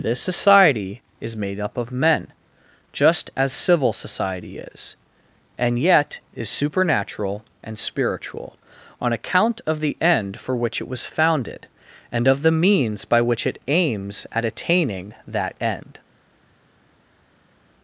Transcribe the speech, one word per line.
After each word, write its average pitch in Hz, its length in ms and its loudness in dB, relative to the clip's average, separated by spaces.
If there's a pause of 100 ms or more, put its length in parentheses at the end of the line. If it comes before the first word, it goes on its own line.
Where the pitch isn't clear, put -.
This 120 160 0
society 156 840 4 (160)
is 113 180 -8
made 98 220 -4
up 104 180 -4
of 120 140 -4
men, 131 380 0 (640)
just - 460 4
as 135 160 0
civil 143 400 2
society 95 640 -4 (160)
is, - 220 -8 (640)
and 120 180 0
yet 151 440 2 (120)
is 120 160 -6
supernatural 113 960 -2 (180)
and 110 140 -8
spiritual, - 800 -4 (420)
on 120 140 2
account 196 540 0
of 156 120 0
the 151 220 -2
end 117 380 0
for - 180 -4
which 117 240 -4
it - 80 -8
was 127 160 -6
founded, 160 640 -2 (460)
and 117 140 2
of 139 160 2
the 160 160 4
means 156 440 2
by 117 160 4
which 120 260 2
it - 220 -2
aims 120 640 -2
at 113 120 0
attaining 107 680 -2 (120)
that 104 340 -4
end. 117 380 -4 (1900)